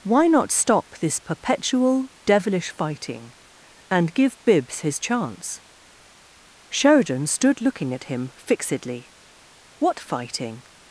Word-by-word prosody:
Why 255 +11 +4
not 320 -3 +4
stop - - +3
this - - -1
perpetual 260 0 0 0.2
devilish 205 -3 +2
fighting 135 -6 -8 0.5
and 175 -3 +1
give 265 -1 +1
Bibbs 150 - +3
his 150 -2 -3
chance?" 240 0 -4 1.1
Sheridan 235 - +4
stood 260 - +2
looking 225 - -2
at 130 - -9
him 130 -1 -7
fixedly. 125 -3 -4 0.7
"What 340 +2 0
'fighting?'" 120 0 -7
180 Hz, 110 wpm, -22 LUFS, -, 1.1 s, Why